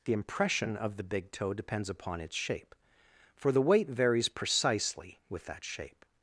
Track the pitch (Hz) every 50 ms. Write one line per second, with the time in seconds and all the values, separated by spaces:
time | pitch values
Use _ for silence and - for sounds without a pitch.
0 | _ - 113 104 101 - - - 202 208 - - - 113 107 104 110 107 101 101
1 | 98 92 104 98 90 - - - 104 95 101 104 104 - 110 104 101 92 92 -
2 | - 98 87 85 80 78 - - - - 127 - - _ - _ _ _ _ _
3 | _ _ _ _ - _ _ - - 139 127 131 131 160 202 214 208 156 127 110
4 | 127 123 117 117 113 - _ - 104 - - - - 139 113 104 - - - -
5 | 85 92 - _ _ _ 98 85 - - 78 - - - - - 76 71 _ _
6 | - _ _ _